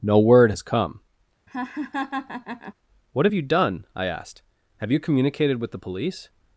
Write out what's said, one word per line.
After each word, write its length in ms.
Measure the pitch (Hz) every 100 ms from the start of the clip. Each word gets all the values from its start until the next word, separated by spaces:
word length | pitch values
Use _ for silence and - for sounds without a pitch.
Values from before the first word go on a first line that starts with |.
No 140 | 104 104
word 340 | 110 123 117
has 140 | 101
come." 380 | - 117 90 - _ _ _ _ _ 254 254 - 269 277 269 269 277 247 - 240 - - _ _ _
"What 140 | 123 208
have 80 |
you 80 | 208
done?" 420 | 135 165 147 90 -
I 120 | - 92
asked. 380 | 78 - - _ _ _ _
"Have 140 | 107
you 80 | 131
communicated 600 | 160 139 139 - 147 123
with 120 | 117
the 80 | 98
police?" 500 | 101 92 156 - - _ _